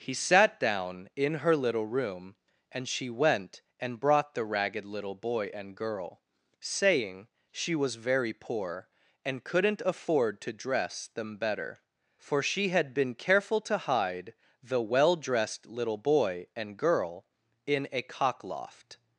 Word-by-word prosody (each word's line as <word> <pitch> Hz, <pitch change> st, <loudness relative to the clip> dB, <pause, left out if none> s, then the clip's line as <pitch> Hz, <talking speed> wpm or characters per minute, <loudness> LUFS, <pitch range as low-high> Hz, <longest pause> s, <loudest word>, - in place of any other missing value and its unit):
He 130 Hz, -, -5 dB
sat 210 Hz, +9 st, +7 dB
down 90 Hz, -2 st, -2 dB
in 145 Hz, +2 st, -1 dB
her 165 Hz, -1 st, +7 dB
little 115 Hz, -6 st, 0 dB
room, 100 Hz, -6 st, -4 dB, 0.4 s
and 130 Hz, -1 st, -6 dB
she 130 Hz, -, -2 dB
went 120 Hz, -6 st, +1 dB, 0.2 s
and 125 Hz, -2 st, -6 dB
brought 145 Hz, +2 st, +4 dB
the -, -, -2 dB
ragged 100 Hz, -2 st, -1 dB
little 100 Hz, -1 st, -7 dB
boy 115 Hz, +5 st, -3 dB
and 100 Hz, -2 st, -11 dB
girl, 110 Hz, +1 st, -6 dB, 0.4 s
saying 105 Hz, -, +1 dB, 0.2 s
she 170 Hz, -2 st, -1 dB
was 125 Hz, -5 st, -2 dB
very 130 Hz, -3 st, +2 dB
poor, -, -, -6 dB, 0.4 s
and 130 Hz, -3 st, -4 dB
couldn't 205 Hz, +4 st, +2 dB
afford 165 Hz, -, +1 dB
to 120 Hz, -, -7 dB
dress 125 Hz, +5 st, -3 dB
them 110 Hz, -2 st, -8 dB
better; 105 Hz, 0 st, -4 dB, 0.3 s
for 145 Hz, -1 st, -1 dB
she 195 Hz, +7 st, +1 dB
had 160 Hz, -8 st, +2 dB
been 135 Hz, -3 st, +1 dB
careful 200 Hz, -, +3 dB
to 210 Hz, 0 st, 0 dB
hide 90 Hz, -, -1 dB, 0.3 s
the 125 Hz, 0 st, -1 dB
well 135 Hz, +10 st, +5 dB
dressed 125 Hz, -8 st, -2 dB
little 115 Hz, -1 st, -4 dB
boy 105 Hz, -9 st, +2 dB
and 105 Hz, -3 st, -8 dB
girl 120 Hz, -, 0 dB, 0.4 s
in 145 Hz, -1 st, +1 dB
a -, -, 0 dB
cockloft. -, -, -5 dB
125 Hz, 145 wpm, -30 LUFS, 105-150 Hz, 0.4 s, sat